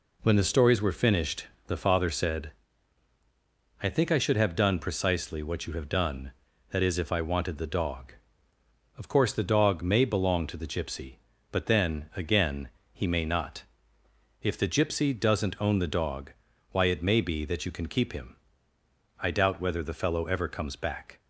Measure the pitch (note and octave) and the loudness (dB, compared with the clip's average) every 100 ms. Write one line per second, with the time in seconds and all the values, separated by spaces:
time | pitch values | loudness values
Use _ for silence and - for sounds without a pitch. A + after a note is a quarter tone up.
0 | _ _ A2+ G#2 F#2 C#3 B2 A2 G2+ - | _ _ 2 4 4 6 6 6 2 2
1 | A#2+ G2 D#2 - - _ - F2 G2 F#2 | 2 2 0 -8 -12 _ -8 -2 2 2
2 | F2 - E2+ D#2+ D#2 - _ _ _ _ | 2 -2 -2 -4 -8 -18 _ _ _ _
3 | _ _ _ _ _ _ _ _ G2 - | _ _ _ _ _ _ _ _ -2 0
4 | E3 D3+ - A2 G#2+ E2+ G2+ F#2 - - | 0 0 2 2 2 4 2 2 -2 -2
5 | F#2 F2+ - D#2 D2+ E2+ - E2 D2 F#2 | 0 0 -2 -6 -4 -6 -6 -8 -2 -2
6 | E2 C2 C2 - _ _ _ F#2 F#2 F2 | -2 -4 -10 -14 _ _ _ 0 0 0
7 | E2 E2+ D#2+ F2 F2 D2 D#2 F2+ D#2 C2+ | -2 -2 0 -2 -2 -6 -4 -2 -2 -6
8 | C2 - _ _ _ _ _ _ _ - | -16 -20 _ _ _ _ _ _ _ -16
9 | - C#3 B2 - F2+ G#2+ G#2 E2+ F2+ G#2+ | 0 2 4 0 2 6 6 4 2 2
10 | B2+ G2+ F#2 F2 D#2 D#2 D#2 F2+ D#2+ - | 4 2 2 2 -2 -6 -6 -6 -6 -8
11 | C2 - _ _ _ G2 - A2 F2 D#2 | -12 -16 _ _ _ -6 2 2 2 -4
12 | D2+ - D#2 G#2+ D#2+ C#2+ C#2 _ _ - | -6 -10 0 2 2 -2 -10 _ _ -4
13 | F#2 E2+ D#2+ E2+ D#2+ - - _ _ _ | -2 0 0 -2 -4 -14 -18 _ _ _
14 | _ _ _ _ G#2+ - F#2+ C#3 D#3 - | _ _ _ _ -4 -2 -2 0 0 0
15 | C#3+ A#2 A2 G#2 G2+ - G#2 G2+ F2 F2 | -2 2 2 2 0 0 0 2 0 -2
16 | D#2 C2+ C#2+ - _ _ _ F#2 F#2 E2+ | -2 -6 -12 -20 _ _ _ 0 2 2
17 | F2+ A2+ F2+ D#2 D2+ F2 F2+ - E2 - | 2 2 0 -4 -4 -4 -6 -6 -4 -2
18 | A#2+ C#2+ B1+ - _ _ _ _ _ _ | -2 -4 -12 -20 _ _ _ _ _ _
19 | _ _ F#2 E2+ G2 F#2 F2+ E2+ D2+ D#2+ | _ _ -2 2 2 2 -2 -2 -4 -4
20 | F#2 E2+ E2 F2+ E2+ - D2 - E2 C#2+ | -2 -2 -2 -2 -4 -6 -8 -6 -6 -8
21 | - - | -14 -20